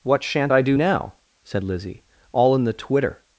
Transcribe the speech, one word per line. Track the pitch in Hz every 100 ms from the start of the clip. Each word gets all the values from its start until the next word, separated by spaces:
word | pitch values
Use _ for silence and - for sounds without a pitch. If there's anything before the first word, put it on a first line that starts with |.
"What | 127 139
shan't | - 151 139
I | 131
do | 131 139
now?" | 175 170 - _ _ _
said | - 101
Lizzie, | 95 90 92 - _ _ _
all | 123 127
in | 131
the | 120
twitter. | - - 139 135 - _